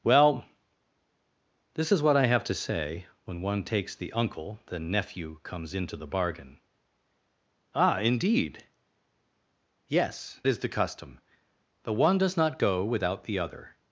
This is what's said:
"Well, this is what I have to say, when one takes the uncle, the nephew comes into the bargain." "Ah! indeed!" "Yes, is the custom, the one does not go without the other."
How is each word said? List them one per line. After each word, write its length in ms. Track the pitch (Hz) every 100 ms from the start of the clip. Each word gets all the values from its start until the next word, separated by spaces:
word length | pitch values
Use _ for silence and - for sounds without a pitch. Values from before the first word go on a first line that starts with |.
"Well, 420 | 113 135 147 143 - _ _ _ _ _ _ _ _ _ _ _ _
this 180 | - 160
is 100 | 180
what 140 | 151 139
I 100 | 123
have 180 | 120 -
to 80 |
say, 520 | 92 - 87 76 85 - _ -
when 160 | 87
one 220 | 95 101
takes 320 | 87 107 95 -
the 160 | 87
uncle, 460 | 117 117 - 82 107 -
the 120 | 87
nephew 600 | 82 104 - 92 80 78
comes 300 | - 90 80
into 220 | 92 90 -
the 120 | 73
bargain." 520 | 95 87 76 67 69 _ _ _ _ _ _ _ _ _ _ _ 135
"Ah! 240 | 180 98
indeed!" 680 | 113 120 185 208 80 - - _ _ _ _ _ _ _ _ _ _ _ _
"Yes, 520 | 156 131 - - - 135
is 120 | 120
the 100 | 117
custom, 500 | - 95 - 69 64 _ _ _ _ _ _
the 100 | -
one 240 | 107 156 190
does 200 | 185 180
not 220 | 160 143
go 260 | 110 92
without 400 | 104 113 90 98
the 120 | - 98
other." 360 | 82 - - _ _